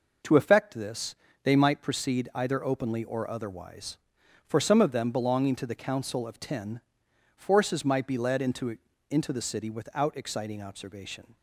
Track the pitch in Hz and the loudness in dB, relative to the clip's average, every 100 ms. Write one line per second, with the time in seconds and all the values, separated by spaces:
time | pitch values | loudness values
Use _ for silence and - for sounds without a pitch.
0 | _ _ - 151 - 208 - 117 104 117 | _ _ 4 4 8 6 6 -10 -8 -8
1 | - - _ _ 135 139 143 147 - 139 | -10 -12 _ _ 2 6 6 2 -4 -4
2 | - 127 123 - 127 135 135 135 117 113 | -2 -2 -4 -6 -2 -2 -2 -4 -2 -4
3 | 110 113 110 113 107 90 87 87 - - | -4 -6 -6 -6 -8 -10 -14 -14 -14 -16
4 | _ _ _ _ _ 156 - 214 185 123 | _ _ _ _ _ 0 6 6 6 2
5 | 120 123 123 127 139 127 123 113 - 135 | -2 0 0 2 0 -2 -6 -8 -4 -4
6 | - 131 113 - - 135 101 117 _ _ | -4 -6 -6 -12 -8 -6 -6 -10 _ _
7 | _ _ _ _ - 202 202 160 139 135 | _ _ _ _ 2 4 4 -2 0 0
8 | 131 127 123 131 131 - 123 110 _ _ | 0 -2 0 0 -2 -2 -6 -6 _ _
9 | _ 143 - 127 - 107 110 110 - 143 | _ -2 -2 -6 -4 -6 -6 -10 -8 -2
10 | 151 143 - 117 107 104 98 - 101 101 | -2 -2 -8 -6 -6 -8 -12 -14 -14 -14
11 | 95 - 101 113 | -14 -16 -18 _